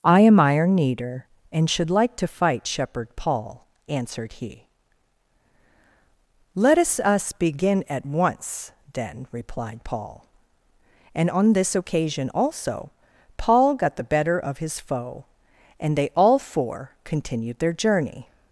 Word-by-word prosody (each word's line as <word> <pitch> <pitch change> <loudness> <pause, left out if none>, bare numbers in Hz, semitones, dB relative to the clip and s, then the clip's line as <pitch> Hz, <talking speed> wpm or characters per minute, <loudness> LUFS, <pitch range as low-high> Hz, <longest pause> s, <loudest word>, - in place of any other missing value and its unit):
"I 175 +4 +8
am 215 -1 +10
Iron 155 +7 +4
Kneader, 125 -5 -2 0.3
and 160 0 +1
should 170 +1 0
like 230 +4 +2
to 180 - -2
fight 175 -1 -1
Shepherd 120 -4 -5
Paul," 125 -5 -5 0.2
answered 120 -6 -6
he. - - -13 1.9
"Let 270 - +6
us 345 - +2
us 200 -1 +1
begin 185 +4 0
at 140 -1 -6
once 170 +5 -2 0.2
then," 125 +3 -8
replied 115 -1 -11
Paul; - - -10 0.9
and 170 +2 +1
on 205 +5 +4
this 190 0 +1
occasion 160 -7 -2
also, 265 - -3 0.5
Paul 255 +5 +5
got 265 - -1
the - - -7
better 150 +6 +1
of 140 -5 -6
his 160 -2 -5
foe, 125 -3 -8 0.5
and 150 -1 -2
they 145 0 +1
all 210 +10 +6
four 135 - -6
continued 120 -6 -6
their 165 +1 0
journey. 160 - -1
160 Hz, 135 wpm, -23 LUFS, 130-190 Hz, 1.9 s, am